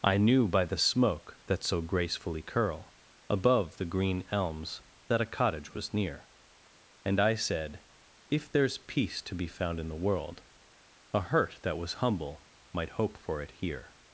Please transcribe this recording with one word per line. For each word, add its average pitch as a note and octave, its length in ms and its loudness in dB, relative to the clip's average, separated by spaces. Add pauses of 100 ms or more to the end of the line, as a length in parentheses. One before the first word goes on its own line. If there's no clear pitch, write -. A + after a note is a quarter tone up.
"I G2 140 6
knew A2+ 300 6
by F#2 180 4
the F2 140 -2
smoke - 640 0
that F#2 180 -2
so - 160 0
gracefully E2+ 640 -2
curl F2+ 500 -2 (380)
Above G#2 480 2
the F#2+ 80 -4
green F#2+ 460 0
elms, E2 500 -4 (280)
that A#2 120 2
a A2+ 60 -2
cottage E2 480 -2
was - 180 -6
near; F2 340 -2 (800)
And G2 140 2
I G#2+ 160 4
said, D#2+ 460 -4 (460)
'If D3 240 -4
there's C#3 280 2
peace - 420 -2
to - 140 -10
be E2+ 100 -2
found E2+ 340 -4
in D#2+ 100 -4
the D#2 60 -6
world, E2+ 460 -2 (720)
A G2+ 80 2
hurt G2 400 0
that D#2+ 160 -2
was E2+ 240 -4
humble D#2+ 460 -2 (240)
might E2 180 -4
hope - 280 -2
for D2+ 240 -4
it D2 100 -10
here. D2 420 -6 (200)